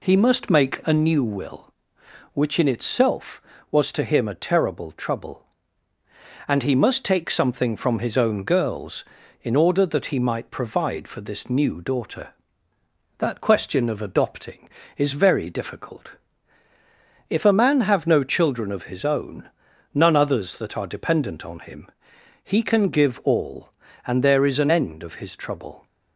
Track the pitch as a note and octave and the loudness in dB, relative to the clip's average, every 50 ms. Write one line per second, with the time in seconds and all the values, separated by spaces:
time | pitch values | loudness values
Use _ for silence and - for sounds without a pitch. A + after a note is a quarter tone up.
0 | - - F#3+ F#3+ G#3+ B3+ B3 - - - E3+ D3+ C#3 C3 - - - D#3+ D#3 D#3 | 4 4 4 6 6 4 2 2 2 2 4 4 4 2 -2 -4 0 0 2 4
1 | D#3 E3 E3 D3 B2+ A2 G2+ G2 E2 - - - - _ _ _ _ _ _ _ | 4 2 2 2 0 0 -4 -6 -8 -10 -12 -16 -20 _ _ _ _ _ _ _
2 | _ - - - - _ _ C#3+ D3+ D3+ - - D#3+ C#3+ B2 - - - - - | _ -20 -20 -20 -20 _ _ -2 -2 0 0 0 2 2 0 -2 -4 -8 -2 -2
3 | B3+ B3 - - - - - - _ - - - _ _ - D3+ C#3 - - - | 0 -2 -2 -4 -8 -16 -20 -20 _ -20 -20 -20 _ _ 0 0 0 0 -4 -4
4 | C3+ G#2 D#3 C#3 A#2 G#2 F#2 _ - - F3 E3+ C3+ G2+ F2+ - F2 D#2+ - - | -2 0 0 0 0 -2 -8 _ -4 0 0 2 2 0 -4 -6 -12 -12 -10 -10
5 | - - C#3+ G#2 - D#2 C#2+ - _ _ _ _ _ _ _ _ _ _ _ _ | -6 -6 -4 -4 -6 -14 -14 -14 _ _ _ _ _ _ _ _ _ _ _ _
6 | _ _ _ - - - - - - - C#3+ C#3+ A#2+ C#3+ C3+ B2+ F3 B3+ B3+ - | _ _ _ -20 -20 -20 -20 -14 -4 -2 0 0 2 2 4 4 4 2 2 -2
7 | - - F#3+ F3+ D#3+ - - - D3 B2+ A#2+ - C3 A#2+ A2 - - B2+ A#2 G#2 | 0 0 0 0 0 -2 -2 0 0 0 0 -2 -2 -2 -2 -2 -2 -2 0 0
8 | A2+ A#2+ G#2+ C3+ A#2+ A2+ G#2+ G2+ G2 G#2+ E3+ F#3 D#3+ B2+ F2 C#2+ D2 D#2+ - - | -2 0 0 2 2 2 0 -2 -2 0 0 0 0 -2 -4 -6 -8 -10 -12 -14
9 | - _ - - - - _ _ _ A#2+ A#2 C#3+ D#3+ F3 F3 F#3 G3 E3 - C#3 | -16 _ -20 -20 -20 -20 _ _ _ 0 2 4 4 4 4 2 0 0 0 -4
10 | - - C#3 B2+ B2 B2 A#2 A#2 - _ - - B2+ A2 - F3+ E3+ C3 E2+ D#2 | -4 -2 -2 -2 0 0 -2 -4 -6 _ -8 -8 -8 -2 -2 -2 -2 0 -4 -6
11 | D2 - - - G#2 A2 G#2 - - - A#2+ C#3 D3 B2 D#2+ F2 F2 - C3 B2 | -8 -10 -12 -12 -10 -8 -8 -10 -6 -2 0 0 0 0 -2 -4 -4 -4 -4 -4
12 | A2 - - - D2+ - _ _ _ _ _ _ _ _ _ _ _ _ _ _ | -4 -8 -12 -14 -14 -14 _ _ _ _ _ _ _ _ _ _ _ _ _ _
13 | _ _ _ _ - A#3+ - - - - A3 - - - - C3+ A#2+ A#2 A2 G2+ | _ _ _ _ -4 -4 -4 -4 2 2 2 2 2 -2 -2 0 0 0 -2 -4
14 | G#2+ F#2+ - D3 C3 - - - - - - _ - _ _ - - - _ - | -6 -2 0 0 0 0 -4 -16 -16 -16 -16 _ -20 _ _ -20 -20 -20 _ -4
15 | C#3+ D3 C#3 D3 G3 F#3+ D#3+ A2 E2 F2 E2+ B2 - - - - - - - - | -2 -2 0 2 2 4 4 2 -2 -4 -6 -8 -8 -8 -12 -14 -16 -16 -16 -18
16 | _ - - _ _ _ _ _ _ _ _ _ _ _ _ _ _ _ _ _ | _ -20 -20 _ _ _ _ _ _ _ _ _ _ _ _ _ _ _ _ _
17 | _ _ _ _ _ _ E3 D#3+ - G#3 F#3+ G3+ A#3+ C4+ D4 C#4 G#3+ F#3 G#3 F3 | _ _ _ _ _ _ -2 4 4 4 6 6 4 4 4 4 4 4 2 2
18 | - E3 E3 D3 C3+ - - - E3+ D3+ B2+ A#2 A2 G2 G2+ F#2 - - G2 F2+ | 4 4 4 4 4 0 2 2 2 2 2 -2 -4 -4 -4 -6 -6 -10 -10 -4
19 | C3 D3 D3+ A#2+ E2 - D#2+ E2 - - _ _ _ _ _ _ _ _ _ C#3 | -2 -2 -2 -2 -4 -8 -12 -14 -16 -18 _ _ _ _ _ _ _ _ _ 4
20 | E3 E3+ D#3 D3 D3 C#3 C#3 A2+ F#2+ - - - A#2 G2+ - A2+ G2+ F2 - - | 4 6 6 6 4 4 2 0 -2 -6 -8 -10 -10 -8 -6 -8 -6 -6 -8 -8
21 | - - E3 D#3+ C3 G#2+ D#2+ D2+ - E2+ F2 E2+ - - D2+ D#2 - - _ _ | -2 0 0 0 0 -2 -6 -8 -10 -12 -12 -12 -14 -14 -16 -16 -16 -20 _ _
22 | _ _ _ _ _ _ _ _ _ - F#3+ A3 A3+ - A#3 A3 G#3 F3 C3+ D3 | _ _ _ _ _ _ _ _ _ 0 0 0 2 2 2 2 2 2 4 4
23 | D3 C3+ A#2+ - - C#3 B2 G2+ D#2+ C#2 C2+ - - - _ _ _ - - _ | 2 2 2 -2 0 0 0 0 0 -4 -10 -14 -16 -18 _ _ _ -20 -20 _
24 | _ B2 B2 B2+ B2+ C#3 C#3 C3+ C#3 C#3+ C3 C3+ D3 C#3+ E3 F3 B2+ E2 D#2 D#2+ | _ -2 0 2 4 4 4 6 4 2 2 0 2 2 2 2 0 -2 -6 -10
25 | F2+ E2 - - - F#2 - - - - G2 E2+ - - - - _ _ _ _ | -12 -12 -10 -10 -12 -12 -10 -12 -10 -10 -8 -8 -10 -14 -16 -16 _ _ _ _
26 | _ _ _ | _ _ _